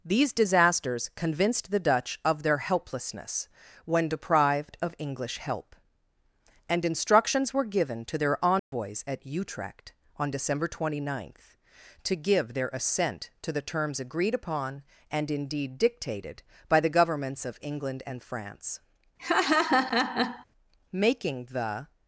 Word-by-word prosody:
These 230 - +3
disasters 175 - +4
convinced 185 +7 0
the 205 +1 +2
Dutch 125 -9 +1
of 160 -1 +2
their 150 -1 +3
helplessness 145 -4 -3 0.4
when 165 -1 +2
deprived 150 -2 +3
of 170 -1 -3
English 135 -5 -5
help; - - -6 0.9
and 170 0 +1
instructions 225 - +4
were 265 -7 -1
given 120 - 0
to 155 - -4
their 145 +1 +1
envoys 125 - 0
at 135 -1 -7
Utrecht, 175 +8 -7 0.2
on 145 -1 -1
December 145 +3 -1
twenty 150 -3 -3
ninth, 135 -4 -10 0.5
to 190 - 0
give 165 - +1
their 130 -1 -1
assent 130 -1 -1
to - - -3
the 150 -2 -2
terms 150 -3 -3
agreed 165 - -1
upon 145 - -4 0.3
and 150 0 -1
indeed 145 -2 -4
dictated 185 - -1 0.3
by 160 - +7
the 165 +1 +2
governments 150 -5 +2
of 125 -3 -8
England 140 -3 -6
and 130 -3 -10
France. 105 -5 -7 2.1
Making 190 - +1
the 120 0 -5
150 Hz, 130 wpm, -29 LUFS, 135-175 Hz, 2.1 s, by